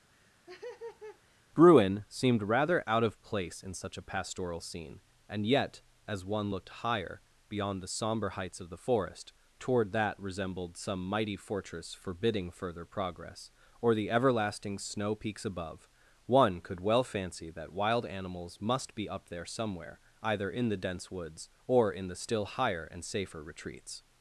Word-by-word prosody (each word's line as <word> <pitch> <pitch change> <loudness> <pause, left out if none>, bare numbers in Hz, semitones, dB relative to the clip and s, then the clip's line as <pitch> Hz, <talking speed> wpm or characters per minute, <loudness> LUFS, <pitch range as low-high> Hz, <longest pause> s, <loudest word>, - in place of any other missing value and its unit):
Bruin 105 - +10
seemed 125 -4 +3
rather 150 - +4
out 115 +1 +4
of 110 - 0
place 95 -7 -5
in 95 -2 -10
such - - -8
a - - -10
pastoral 85 -2 -5
scene, 85 -2 -11 0.3
and 105 +1 -3
yet, - - +3 0.3
as 100 -3 -6
one 105 0 -2
looked 95 -2 -8
higher - - -2 0.3
beyond 100 -2 -3
the 90 - -11
somber 110 0 -1
heights 95 0 -7
of 90 - -13
the 95 - -12
forest - - -1 0.3
toward 120 -7 +2
that 110 -2 +1
resembled 95 -2 -6
some 95 -4 -4
mighty 105 +1 -1
fortress 85 -3 -7
forbidding 95 0 -2
further 85 -1 -9
progress, - - -7 0.3
or 115 -1 +6
the 105 -2 -1
everlasting 110 -5 +2
snow 105 +1 -3
peaks 105 0 -7
above, 90 -7 -8 0.3
one 115 -8 +6
could 95 -3 -9
well 110 +7 +4
fancy 90 -7 -6
that - - -12
wild 110 +4 +2
animals 90 -2 -9
must 125 +5 -1
be 105 -4 -6
up 95 +1 -9
there 85 0 -9
somewhere, 100 -9 -6 0.2
either 105 -3 0
in 125 -2 0
the 100 - -1
dense 90 -1 -6
woods 85 -2 -10 0.2
or 120 -5 +6
in 95 -1 -7
the 90 - -9
still 105 +1 -2
higher 100 -8 -1
and 85 -3 -13
safer 90 -5 -5
retreats. - - -11
100 Hz, 160 wpm, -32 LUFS, 90-110 Hz, 0.3 s, Bruin